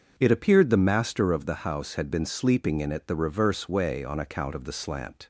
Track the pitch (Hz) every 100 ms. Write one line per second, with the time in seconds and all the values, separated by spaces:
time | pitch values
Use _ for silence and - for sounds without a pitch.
0 | _ _ 127 113 - 196 156 107 95 107
1 | 117 - 95 80 69 76 87 73 73 -
2 | 73 80 82 - 127 127 85 78 73 76
3 | - 80 80 82 107 92 - 95 85 67
4 | 67 76 73 - 71 73 67 - - 71
5 | 60 -